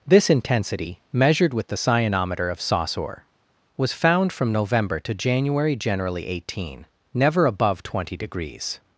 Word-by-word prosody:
This 190 -1 +8
intensity, 110 - 0
measured 150 +5 +4
with 110 -2 -3
the - - -5
cyanometer 95 -7 +1
of - - -8
Saussure, - - -2 0.5
was 130 -2 0
found 175 +3 +3
from 120 -4 -1
November 110 0 0
to 115 - -5
January 140 +7 0
generally 95 -4 -3
eighteen, 85 -4 -8 0.3
never 155 +7 +4
above 100 -6 +1
twenty - - -6
degrees. - - -7
115 Hz, 135 wpm, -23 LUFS, 95-145 Hz, 0.5 s, This